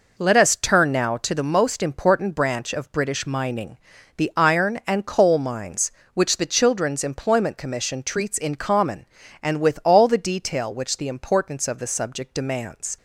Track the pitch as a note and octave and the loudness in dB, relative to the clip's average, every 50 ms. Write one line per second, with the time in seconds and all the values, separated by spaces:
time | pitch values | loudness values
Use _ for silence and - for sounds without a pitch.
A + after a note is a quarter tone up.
0 | _ _ _ _ F3+ F3+ G#3+ A#3 G3+ - - _ - - G3+ F3+ E3 D3 C3+ C3 | _ _ _ _ 0 4 6 6 6 6 4 _ 0 2 4 4 4 4 2 0
1 | A#2+ A#2 A#2 A#2+ - - F3+ D3+ C#3 C#3+ E3 F#3 A3+ B3+ - - G3+ D#3 C#3+ - | 0 0 -2 -4 -4 -4 -4 -4 -4 0 2 2 2 0 -2 -6 -6 -6 -6 0
2 | - F#3 F#3+ - G3 G3 D#3 D3+ C#3+ C3+ B2 A#2+ A#2 - - D3+ C#3 _ - D3 | 2 2 2 2 0 -6 -2 -2 -2 0 -2 -4 -6 -6 -8 -8 -8 _ -4 -4
3 | D3+ C#3 C3+ - - D3 C3+ C3+ C3 B2+ A#2+ A2+ G#2+ D#2+ - _ _ - - - | -4 -2 -4 -6 -6 -6 -4 -4 -4 -4 -6 -8 -10 -12 -16 _ _ -20 -20 -20
4 | - _ _ - D#3 D#3 _ E3 D#3+ D#3 D#3+ E3+ F#3 G3+ A3+ - _ - G3 G3+ | -20 _ _ -4 -4 -2 _ 4 4 4 4 4 0 0 -2 -6 _ -2 -2 -2
5 | G3+ - - - G3 F3 E3 D3+ C3+ B2+ A#2+ A2+ G2+ F#2 E2 - - - _ _ | -2 -2 4 6 6 6 6 4 2 -4 -6 -6 -10 -10 -6 -4 -6 -6 _ _
6 | _ _ _ F3+ F3+ - - - E3+ D3+ - - A#3+ A#3+ B3+ G3 E3 C#3+ C#3+ C#3 | _ _ _ -2 0 0 0 -2 -2 -2 2 4 4 4 4 2 -2 -2 -2 -4
7 | - C#3+ C#3 - - G#3+ A3 A#3 G#3 D#3 - - - C3+ B2 B2 - - C#3 C3 | -4 -6 -6 -4 0 2 2 2 2 0 -4 -6 -10 -8 -6 -6 -6 -6 -6 -6
8 | C3 - - G3+ G3+ G#3 - - D3+ D3+ D3 - - - G3+ G#3 G3 C#3+ G#2 - | -8 -6 -4 -4 -4 -4 -6 -4 -4 -4 -6 -4 -2 0 2 2 2 0 -2 -8
9 | - _ _ _ - - - - - D3+ D#3 D3+ D#3 D#3+ D3 - _ E3+ F3 G3+ | -14 _ _ _ -20 -20 -20 -6 -4 -4 -2 2 2 0 0 2 _ 6 8 8
10 | A3+ A#3+ A#3 G#3 - F#3 F#3 F#3 _ - - C3+ A#2 A2 G#2 B2 C3 - - - | 8 6 2 0 0 -4 -4 -4 _ -4 -4 -4 -4 -4 -6 -8 -6 -6 -6 -6
11 | D3 C3+ B2+ B2 - - G3 F#3+ - - C#3+ C#3 - - A#2+ B2 B2+ A#2 - - | -6 -8 -8 -8 -2 0 0 0 0 -2 -8 -6 -6 -6 -6 -6 -8 -8 -4 -6
12 | A#2+ A#2 B2+ - C3 _ _ C#3+ C3+ C3+ C3 B2 A#2 G#2+ - _ - - - _ | -6 -6 -6 -10 -12 _ _ -6 -4 -4 -4 -6 -6 -10 -12 _ -10 -10 -10 _